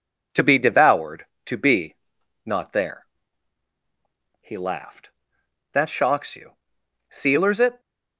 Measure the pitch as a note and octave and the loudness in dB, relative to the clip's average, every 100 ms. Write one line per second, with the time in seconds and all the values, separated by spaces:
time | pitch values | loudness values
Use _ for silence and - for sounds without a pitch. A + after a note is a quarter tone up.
0 | _ _ _ - C3 C3+ A#2 G#2+ D3 F#2+ | _ _ _ 0 2 4 4 6 4 4
1 | D#2 E2 - _ - A2+ C#3+ G#2+ D#2 _ | -2 -14 -20 _ -12 -2 0 0 -4 _
2 | _ _ _ _ - G2 E2 G#2+ F2 - | _ _ _ _ -6 -6 -4 -4 -4 -10
3 | _ _ _ _ _ _ _ _ _ _ | _ _ _ _ _ _ _ _ _ _
4 | _ _ _ _ _ G2+ F2+ E2 - - | _ _ _ _ _ -8 -6 -6 -10 -20
5 | - _ _ _ _ _ _ C#3 D#3 - | -20 _ _ _ _ _ _ -2 -2 -2
6 | C3 C#3+ - - - _ _ _ _ _ | 0 0 -6 -16 -20 _ _ _ _ _
7 | _ - C#3 C#3+ G3 G#3 B3 B3 _ _ | _ -4 0 2 2 2 -2 -2 _ _
8 | _ | _